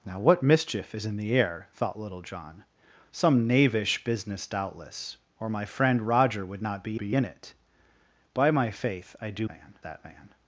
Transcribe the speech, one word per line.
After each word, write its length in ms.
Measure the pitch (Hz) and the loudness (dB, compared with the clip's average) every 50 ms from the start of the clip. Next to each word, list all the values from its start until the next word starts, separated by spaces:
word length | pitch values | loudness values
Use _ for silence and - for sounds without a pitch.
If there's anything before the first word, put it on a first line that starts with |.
| _ | _
"Now, 140 | 98 92 95 | -10 -8 2
what 220 | 104 143 180 - 139 | 4 4 6 6 6
mischief 520 | 135 156 156 - - - 101 92 - - | 4 4 4 4 -4 -6 -6 -6 -6 -10
is 100 | 107 101 | -8 -6
in 120 | 110 104 | -6 -4
the 160 | 104 104 107 120 | -4 -2 2 4
air?" 340 | 131 110 87 85 80 - _ _ | 4 2 2 0 -10 -14 _ _
thought 240 | - 120 101 - 107 | -4 -4 -4 -4 -8
Little 220 | 107 104 95 90 | -10 -10 -10 -12
John. 420 | 85 - 98 87 78 76 80 92 - _ _ _ _ _ _ _ _ _ | -12 -12 -12 -12 -14 -14 -18 -20 -20 _ _ _ _ _ _ _ _ _
"Some 360 | - - - 165 139 120 113 | -4 2 4 6 6 6 4
knavish 560 | 117 123 131 143 127 107 107 101 - - - - | 6 6 6 6 6 4 0 0 0 -4 -2 -2
business 420 | 120 117 104 - 104 101 98 - | -2 -2 -2 -4 -8 -8 -8 -8
doubtless, 720 | - - 98 98 92 80 85 78 64 - - - - - _ _ _ _ _ | -6 -4 -4 -4 -6 -8 -12 -16 -14 -14 -14 -12 -14 -14 _ _ _ _ _
or 100 | 110 110 | -8 -6
my 160 | 110 104 104 | -4 -6 -6
friend 380 | - - - 135 131 123 117 110 | -8 -2 0 2 2 2 2 0
Roger 420 | 110 117 123 135 127 107 104 98 | 2 4 4 4 2 2 -6 -8
would 160 | 90 98 95 | -8 -8 -6
not 220 | 107 107 101 98 | -6 -6 -6 -6
be 180 | - 110 107 | -8 -8 -6
be 200 | 107 104 101 117 | -6 -4 0 0
in 100 | 139 123 | 0 0
it. 300 | 90 - _ - - - _ _ _ _ _ _ _ _ _ _ _ _ _ _ _ _ | -2 -6 _ -20 -20 -20 _ _ _ _ _ _ _ _ _ _ _ _ _ _ _ _
By 180 | - 139 151 | 2 2 4
my 200 | 156 143 123 110 | 4 2 0 -2
faith, 440 | 98 - - 117 95 90 90 - - - | -4 -4 -4 -4 -4 -6 -10 -16 -16 -10
I 100 | 110 107 | -10 -10
do 160 | 98 107 110 | -6 -4 -6
man 280 | 107 - - - - 101 _ | -6 -6 -12 -20 -20 -20 _
that 200 | - - 78 - | -14 -14 -14 -14
man." 280 | - 80 - - - - _ _ _ | -16 -20 -20 -20 -20 -20 _ _ _